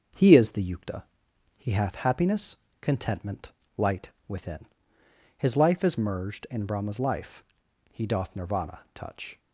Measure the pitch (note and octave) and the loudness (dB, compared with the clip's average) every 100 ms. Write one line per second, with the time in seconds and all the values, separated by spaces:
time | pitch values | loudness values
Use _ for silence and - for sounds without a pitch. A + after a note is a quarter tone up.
0 | _ - F#3+ C#3+ A2 G#2 F#2 F2+ - - | _ 4 10 10 8 -2 -6 -6 -10 -12
1 | - _ _ _ _ _ - G2 G2+ - | -14 _ _ _ _ _ -4 0 -2 -2
2 | B2+ C3 F3+ G#3 - - _ _ - C#3 | -2 0 0 0 -6 -12 _ _ -4 -2
3 | - - G#2 - - _ _ - G2+ F#2+ | -2 -4 -6 -10 -14 _ _ -2 -2 -2
4 | - _ - G2 - D#2 - _ _ _ | -10 _ -10 -10 -8 -12 -14 _ _ _
5 | _ _ _ _ C3+ C3+ D#3 F3+ F#3 - | _ _ _ _ -2 2 2 2 -2 -2
6 | G#2+ F#2 F#2+ - - A#2 G2+ G#2 G#2 G2+ | -4 -4 -8 -10 -10 -8 -6 -4 -6 -4
7 | C3 E2 - - _ _ _ _ _ - | -4 -4 -10 -20 _ _ _ _ _ -8
8 | G#2+ G#2 F2+ F#2+ F2+ G2+ D#2+ - _ - | -4 -2 -4 -10 -4 -4 -4 -12 _ -16
9 | - - - - _ | -16 -14 -18 -20 _